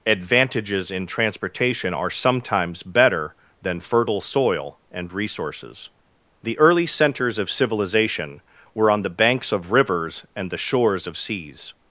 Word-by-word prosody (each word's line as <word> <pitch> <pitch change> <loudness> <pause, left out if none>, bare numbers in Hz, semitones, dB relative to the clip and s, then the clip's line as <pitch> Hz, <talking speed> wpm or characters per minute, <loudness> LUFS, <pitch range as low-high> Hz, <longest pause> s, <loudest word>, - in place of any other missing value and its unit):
Advantages 105 -1 +2
in 95 -1 -5
transportation 110 +1 -1
are 90 +1 -3
sometimes 100 -8 -1
better 90 - +3 0.3
than 90 -2 -4
fertile 115 +3 0
soil - - -1
and 90 0 -9
resources. 105 +2 -7 0.5
The 115 0 -5
early 170 +2 +6
centers 130 -7 +1
of 100 -3 -2
civilization 105 -8 0 0.3
were 110 0 +3
on 105 -1 +2
the - - -4
banks 115 +8 +2
of 90 0 -3
rivers 85 - +1
and 95 -3 -6
the - - -6
shores 115 -8 +1
of 85 -3 -8
seas. 85 -10 -6
105 Hz, 135 wpm, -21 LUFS, 90-120 Hz, 0.5 s, early